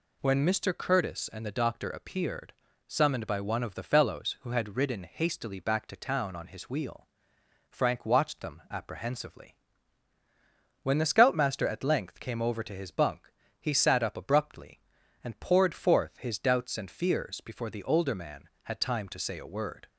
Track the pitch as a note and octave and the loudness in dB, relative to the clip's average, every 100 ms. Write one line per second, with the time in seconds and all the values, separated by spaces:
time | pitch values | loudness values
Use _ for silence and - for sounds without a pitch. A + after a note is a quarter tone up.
0 | _ _ C3+ C#3 D3+ G3 G3 E3+ - F#3 | _ _ 0 2 2 0 -2 -4 2 2
1 | G#2 D#2+ - A2 A2 G#2 A#2 - G2+ - | 2 -6 -8 -6 -6 0 0 0 -6 -6
2 | - F#3 D3+ E2 - _ _ _ _ - | -8 -4 -4 -4 -10 _ _ _ _ 0
3 | D3 C3 A2 G2+ G2+ A#2 A#2+ F#2+ - D3+ | 2 2 -2 -2 0 -2 -2 -6 2 4
4 | B2 D#2 - - A#2+ A#2+ G#2 G2+ C#3 G#2+ | 4 0 -8 -8 -4 -4 -2 -2 -2 -4
5 | F2 - E3+ - A2+ G2 A2 A2 - - | -10 -4 -4 -2 -8 -6 -2 -2 -4 -12
6 | - C3+ G2+ F2+ E2+ F#2 - C#3 B2+ - | -4 -4 -4 -6 -10 -14 -6 -4 -4 -8
7 | _ _ _ _ _ _ _ - B2 B2 | _ _ _ _ _ _ _ 0 0 2
8 | A2 B2 D#3 - E2+ D#2 - G2 - D#2 | 4 4 4 -6 -10 -10 -8 -8 -8 -6
9 | A#2 - D#2 - - _ _ _ _ _ | -6 -6 -10 -14 -20 _ _ _ _ _
10 | _ _ _ _ _ _ _ _ C3 D3 | _ _ _ _ _ _ _ _ 0 2
11 | D#3+ - B3 D#3+ C#3 - A2 - C3+ C#3+ | 2 8 8 6 0 0 -2 0 2 0
12 | F#2 - - A#2 A#2 A2+ - F#2+ F#2+ - | 0 -10 -6 -2 -2 -2 -6 -8 -6 2
13 | C#3 D#2+ _ _ _ _ - C#3+ D3+ B2+ | 0 0 _ _ _ _ -2 2 4 4
14 | A2+ - - C#3+ - - D2+ - _ _ | 2 -4 4 4 4 -16 -18 -20 _ _
15 | _ _ B2 - - F#3 F#3 - F3+ C#3 | _ _ -10 -8 2 4 4 2 4 4
16 | D#2+ - B2 A2 C3 B2+ - - G2 - | 2 -6 -6 -2 0 0 0 -8 -8 -4
17 | F#3 B2 - - - - A2+ G#2 A2 D#3+ | 0 0 -2 -12 -12 -8 -8 -6 0 2
18 | D3+ G2 E2 D2 - _ - A2+ - A#2 | 2 -2 -6 -12 -18 _ -10 -4 -2 -2
19 | F#2+ F2+ - E2+ C#2 G2+ G2+ - - | -4 -8 -8 -6 -6 -6 -6 -8 -20